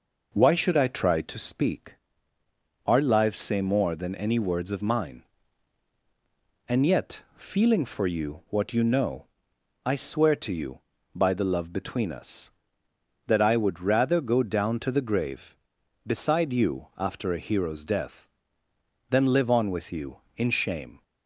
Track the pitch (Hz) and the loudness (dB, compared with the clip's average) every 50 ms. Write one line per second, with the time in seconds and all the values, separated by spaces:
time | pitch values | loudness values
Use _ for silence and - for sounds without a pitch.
0 | _ _ _ _ _ _ _ 101 117 139 170 170 - 190 160 151 131 127 - - | _ _ _ _ _ _ _ 6 6 6 6 4 0 0 2 2 2 0 0 0
1 | - 90 82 80 80 - - 117 - - - - 147 120 76 - _ - - _ | 2 2 2 2 -2 -6 -4 -4 -4 -4 -2 -2 -2 -2 -2 -6 _ -20 -20 _
2 | _ _ _ _ _ _ _ _ _ _ _ _ _ _ _ _ _ - 113 135 | _ _ _ _ _ _ _ _ _ _ _ _ _ _ _ _ _ 2 2 2
3 | 151 135 110 110 110 110 104 - - - 107 98 95 95 101 104 98 87 82 78 | 4 4 4 4 2 2 0 -2 -2 -2 0 -2 0 0 0 2 2 0 -2 -4
4 | 90 90 95 - 101 110 117 117 107 92 87 87 87 92 101 92 104 107 120 120 | -4 -6 -6 -4 -2 -2 -2 0 0 0 -2 -2 -2 -4 -6 -4 -2 -2 -2 -2
5 | 90 71 64 60 _ _ _ _ _ _ _ _ _ _ _ _ _ _ _ _ | -4 -6 -12 -18 _ _ _ _ _ _ _ _ _ _ _ _ _ _ _ _
6 | _ _ _ _ _ _ _ _ _ _ _ _ _ - 123 131 139 160 190 143 | _ _ _ _ _ _ _ _ _ _ _ _ _ 0 2 2 4 4 2 2
7 | - _ - - - _ _ - - - - 196 214 233 233 190 135 - - - | 0 _ -12 -14 -14 _ _ -20 -20 -4 0 2 4 4 4 2 0 -4 -4 -2
8 | 104 90 87 82 78 73 76 78 _ _ - 104 101 - - 117 117 117 120 139 | -2 -2 0 -2 -4 -4 -6 -10 _ _ -2 -2 -2 0 0 0 2 2 2 2
9 | 123 80 65 65 - _ _ _ _ _ _ _ _ _ _ _ _ 127 139 135 | 0 -2 -4 -8 -14 _ _ _ _ _ _ _ _ _ _ _ _ -4 -2 -2
10 | - - - 151 156 156 151 - - - 92 82 73 64 65 - _ _ _ _ | -2 -4 0 2 2 2 2 0 -4 -6 -4 -4 -4 -6 -8 -14 _ _ _ _
11 | _ _ _ 92 95 92 95 92 101 95 90 87 85 85 85 95 - - - 127 | _ _ _ 2 2 2 2 2 0 0 0 0 -2 -4 -8 -8 -8 -4 -4 -4
12 | 113 87 69 62 - - - - - - _ _ _ _ _ _ _ _ _ _ | -4 -2 -4 -8 -8 -8 -6 -6 -6 -10 _ _ _ _ _ _ _ _ _ _
13 | _ _ _ _ _ - 110 101 104 107 117 117 107 98 85 80 87 95 104 113 | _ _ _ _ _ 0 2 4 4 4 4 2 2 0 -2 0 0 2 2 2
14 | 127 135 170 170 143 113 117 131 127 101 104 104 101 110 117 117 - 135 127 143 | 2 2 0 -2 0 2 0 0 2 0 0 0 0 0 -2 -2 -4 -2 -2 -2
15 | 131 113 104 95 80 69 67 - - - _ _ _ _ _ _ _ _ _ _ | 0 0 0 0 0 -2 -6 -10 -14 -20 _ _ _ _ _ _ _ _ _ _
16 | _ 107 117 - - - 151 170 170 143 123 123 110 85 67 65 67 _ _ - | _ -4 -2 0 2 2 2 2 0 0 2 2 2 2 0 -4 -10 _ _ -6
17 | 95 95 - - - 95 87 82 - - 110 101 90 80 78 76 78 - 104 95 | -6 -6 -6 -4 -4 -4 -4 -4 -2 -2 -2 0 0 -2 -6 -8 -4 -2 -2 -2
18 | 71 64 - - - _ _ _ _ _ _ _ _ _ _ _ _ _ _ _ | -2 -6 -12 -20 -20 _ _ _ _ _ _ _ _ _ _ _ _ _ _ _
19 | _ _ 131 131 135 131 127 135 131 113 123 117 110 101 90 85 - - 87 80 | _ _ 2 2 4 4 4 2 4 4 2 2 2 0 -2 -4 -6 -6 -8 -6
20 | 71 67 65 _ _ _ _ - 117 123 117 - - - 87 78 65 60 - - | -6 -8 -12 _ _ _ _ -2 -2 0 0 0 -2 -2 -4 -6 -8 -14 -18 -20
21 | _ _ _ _ _ | _ _ _ _ _